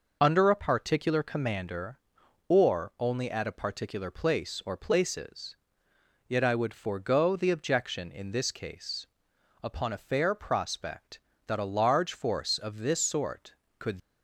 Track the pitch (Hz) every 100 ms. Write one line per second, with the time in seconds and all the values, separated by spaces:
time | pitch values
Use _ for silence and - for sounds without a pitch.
0 | _ _ 147 170 196 202 - 120 - 156
1 | - 156 147 156 127 98 90 87 95 135
2 | _ _ _ _ _ 185 160 87 90 -
3 | 120 123 123 110 107 - 104 - 110 104
4 | 92 - 160 127 - - - - - 180
5 | 180 - - - - - _ _ _ _
6 | _ _ _ 127 123 120 113 - 110 98
7 | 95 135 170 190 180 165 - 127 - -
8 | 87 82 98 110 131 - 82 - - -
9 | - _ _ _ _ _ 113 - 120 101
10 | _ 135 170 208 - 110 87 - 82 78
11 | _ - _ _ - 104 101 101 113 147
12 | 180 - 123 90 - - 107 107 117 165
13 | - 156 104 - - _ _ _ 113 92
14 | _ _